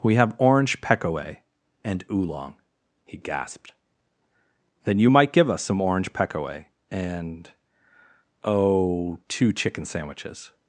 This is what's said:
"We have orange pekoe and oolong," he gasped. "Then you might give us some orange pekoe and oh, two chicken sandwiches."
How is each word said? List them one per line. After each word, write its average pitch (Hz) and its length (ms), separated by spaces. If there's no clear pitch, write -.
"We 110 120
have 117 240
orange 135 420
pekoe 80 560
and 95 260
oolong," 80 460
he - 120
gasped. - 560
"Then 104 140
you 117 140
might 143 240
give 165 160
us 87 120
some 98 200
orange 92 320
pekoe 76 500
and 87 600
oh, 92 840
two 117 240
chicken - 320
sandwiches." - 680